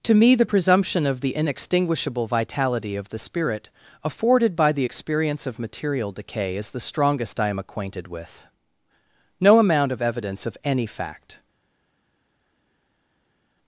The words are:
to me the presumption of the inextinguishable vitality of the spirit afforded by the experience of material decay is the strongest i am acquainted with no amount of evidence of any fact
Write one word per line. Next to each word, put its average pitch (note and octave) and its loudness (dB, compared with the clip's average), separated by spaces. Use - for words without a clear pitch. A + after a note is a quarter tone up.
to A3+ 4
me A3+ 8
the A#3 4
presumption F#3 2
of C3+ 0
the C3 -2
inextinguishable D#3 -2
vitality A#2 -2
of G2+ -6
the A2+ -8
spirit C3 -4
afforded A3+ 2
by D#3 4
the C#3 0
experience D3+ -2
of A#2 -8
material A#2 -4
decay F#2+ -6
is G#2+ -8
the B2+ -6
strongest C#3+ -2
i G#2 0
am G2 -4
acquainted G2 -8
with E2+ -14
no G#3 8
amount D3+ 2
of A#2+ -4
evidence A2+ -4
of A2 -8
any C3 -2
fact - -10